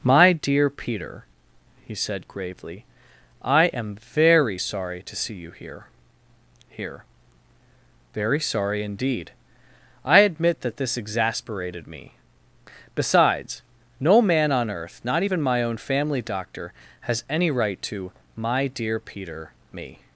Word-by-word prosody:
"My 150 +9 +8
dear 145 -3 +1
Peter," 115 -8 -8 0.6
he - - -11
said - - -4
gravely, 90 -2 -10 0.6
"I 150 +6 +6
am 110 - -4
VERY 155 - +5
sorry 90 -1 -5
to - - -12
see 110 - -3
you 85 -2 -13
here - - -15 0.8
here - - -10 1.1
very 110 +8 0
sorry 105 -8 -1
indeed." 105 +5 -4 0.7
I 200 - +9
admit 170 -4 +2
that 120 -3 -5
this 130 -3 -2
exasperated 105 -6 -3
me. 75 -5 -16 0.8
Besides, - - +2 0.4
no 190 - +7
man 160 -8 +3
on 120 -4 0
earth, 85 -4 -9
not 155 +10 0
even 190 -4 0
my 125 -3 +1
own 115 -1 -3
family 140 0 -1
doctor, 95 -5 -8 0.3
has 120 0 -3
any 160 +3 +1
right 110 -8 -1
to 95 -2 -7 0.2
"My 120 +5 -1
dear 115 -4 -3
Peter" 80 -8 -12 0.2
me! - - -12
120 Hz, 130 wpm, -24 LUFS, 100-145 Hz, 1.1 s, I